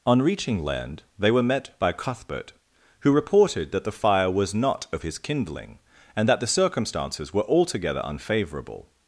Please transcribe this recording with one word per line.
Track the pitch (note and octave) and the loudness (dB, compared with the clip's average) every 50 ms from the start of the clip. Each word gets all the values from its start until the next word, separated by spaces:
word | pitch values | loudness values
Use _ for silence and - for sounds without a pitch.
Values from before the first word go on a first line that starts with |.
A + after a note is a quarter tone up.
| _ | _
On | B2 B2 B2+ | 4 4 4
reaching | C3 D#3+ G3+ G3 - - A#2 F2+ D2+ | 4 2 0 0 -4 -4 -4 -4 -2
land | D2 C#2 B1 A#1+ B1 D2+ - _ _ _ | -4 -4 -4 -6 -8 -12 -14 _ _ _
they | - G2 G#2+ | 0 2 4
were | A#2 B2+ A#2+ | 4 4 2
met | A#2+ C3+ C3+ - - _ _ | 2 0 -2 -4 -10 _ _
by | F#2+ F2+ F2 | 0 0 0
Cuthbert, | - - C3+ B2 - - - D2 B1+ - - _ _ _ _ _ _ _ _ _ _ | -2 -6 -8 -8 -8 -10 -10 -10 -10 -10 -12 _ _ _ _ _ _ _ _ _ _
who | - C#3+ | 2 4
reported | C#3 C#3+ C#3 - - G3+ G#3 F3 - - D#2 C#2+ | 4 4 2 4 6 6 6 6 2 -4 -6 -2
that | - F#2+ - | -4 -4 -4
the | G#2+ | -4
fire | - - - G#2+ G2 F#2+ F#2+ F#2 | -6 0 2 2 4 4 2 2
was | F#2 G2 G2+ F#2 G2 | 2 0 0 0 0
not | G#2+ B2+ C#3 - - - _ - | -2 0 0 -2 -4 -6 _ -8
of | E2 - | -6 -6
his | D#2+ D#2 - | -8 -10 -8
kindling, | - - D3 C#3+ A2+ D#2+ C#2+ - G#1 G#2 A2 - _ _ _ _ _ _ _ | -8 -6 -4 -4 -4 -6 -8 -12 -14 -16 -20 -20 _ _ _ _ _ _ _
and | A2+ A2 | 0 4
that | A2+ B2 - | 4 4 2
the | A#2+ | 2
circumstances | A#2 - F#3 F#3+ F#3 - B2+ A2 - - E2 C#2 C#2 - - D2+ D2 - | -2 2 2 2 2 0 -2 -4 -4 -4 -6 -6 -6 -6 -10 -10 -2 -2
were | G2+ - - | -2 0 2
altogether | C#3 E3+ F3+ - - G#2+ E2+ D#2 C#2 - - | 2 2 2 2 -2 -4 -4 -4 -4 -4 -6
unfavourable. | D#2 D2+ C#2 - - - A2 G2+ D2+ D#2 C#2 A#1+ - G#1+ G1+ G1+ _ _ _ _ | -6 -8 -10 -4 -2 -2 -2 -2 -4 -8 -12 -12 -12 -16 -16 -16 _ _ _ _